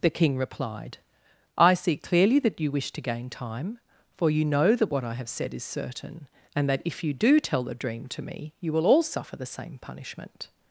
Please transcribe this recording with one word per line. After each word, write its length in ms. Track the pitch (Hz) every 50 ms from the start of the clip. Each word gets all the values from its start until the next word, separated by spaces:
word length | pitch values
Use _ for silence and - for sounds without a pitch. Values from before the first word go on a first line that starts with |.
The 80 | - 165
king 260 | - - 170 147 135
replied, 600 | 131 131 - - - 135 113 107 110 113 113 - - _ _ _ _ _ _ _ _ _ _ _
"I 160 | - 165 180 185
see 240 | - - 180 151
clearly 400 | 139 - - 180 170 185 220 254 285
that 200 | - 226 165 -
you 100 | 156 143
wish 220 | 135 143 - -
to 100 | - -
gain 280 | 120 131 117 120 120 127
time, 480 | - - 127 113 110 120 147 196 240 - _ _ _ _ _ _ _
for 120 | - 175 156
you 160 | 156 151 156
know 300 | 151 147 143 151 196 240
that 160 | 233 214 -
what 120 | - 135 123
I 120 | 117 117
have 140 | 120 131 -
said 240 | - - 131 131 131
is 100 | 123 -
certain, 640 | - - 143 135 127 127 - - 127 - - 147 - _ _ _ _ _
and 140 | 147 143 139
that 140 | 135 135 -
if 180 | 170 - - -
you 100 | 156 139
do 260 | 123 208 247 294 311
tell 240 | - - - 131 123
the 100 | 123 123
dream 320 | 120 - 123 113 117 139 131
to 120 | - -
me, 320 | - - - - 147 151 _ _
you 120 | 180 160
will 140 | 151 160 160
all 160 | 190 262 330
suffer 340 | 320 - - 135 - - -
the 120 | - 131
same 320 | - - - 113 113 127 127
punishment. 720 | - - 127 127 131 - - - - - _ _ - - _ _ _ _